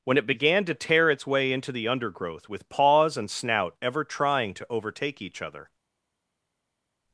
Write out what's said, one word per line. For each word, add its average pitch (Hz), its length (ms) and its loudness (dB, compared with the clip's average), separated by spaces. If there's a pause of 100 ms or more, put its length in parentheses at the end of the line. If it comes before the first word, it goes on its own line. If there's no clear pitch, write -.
When 127 140 2
it 127 80 2
began 147 400 2
to 170 80 -4
tear 160 380 4
its 135 160 -2
way 135 240 2
into 131 200 -4
the 117 160 -4
undergrowth 95 640 -6
with 101 220 -12
paws 147 480 4
and 107 120 -6
snout 107 520 -2
ever 127 240 -4
trying 139 500 -2
to - 140 -14
overtake 117 520 -6
each 95 200 -12
other. 76 300 -12 (1400)